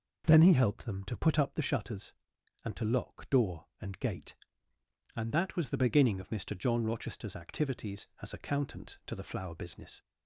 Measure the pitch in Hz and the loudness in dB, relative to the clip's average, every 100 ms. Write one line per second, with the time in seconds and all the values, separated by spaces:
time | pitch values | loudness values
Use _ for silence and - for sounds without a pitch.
0 | _ _ - 160 175 135 110 - - 98 | _ _ 6 8 10 8 4 0 -6 -6
1 | 98 110 165 156 139 - - 117 - 101 | -4 0 2 2 0 -2 -2 -2 -2 -8
2 | - _ _ _ _ _ 113 - 110 120 | -8 _ _ _ _ _ -8 -2 0 0
3 | - - - 135 101 80 - _ 98 98 | -2 -14 0 2 2 -4 -12 _ -8 -4
4 | 113 80 - - _ _ _ _ _ _ | -4 -4 -10 -18 _ _ _ _ _ _
5 | _ - 113 143 185 - 147 123 127 147 | _ -6 -2 -2 -2 -4 -4 0 4 6
6 | 131 95 92 107 - 98 127 117 110 113 | 4 2 -4 -6 -4 -4 0 0 0 -2
7 | - - 101 87 85 - 147 131 104 101 | -6 -8 -8 -8 -10 -4 -2 -2 -6 -8
8 | - _ - - - 143 143 - - - | -12 _ -10 -10 -2 -2 -2 -6 -12 -14
9 | - 98 - 110 92 82 90 - 85 - | -10 -8 -6 -6 -6 -6 -8 -10 -12 -14
10 | _ _ | _ _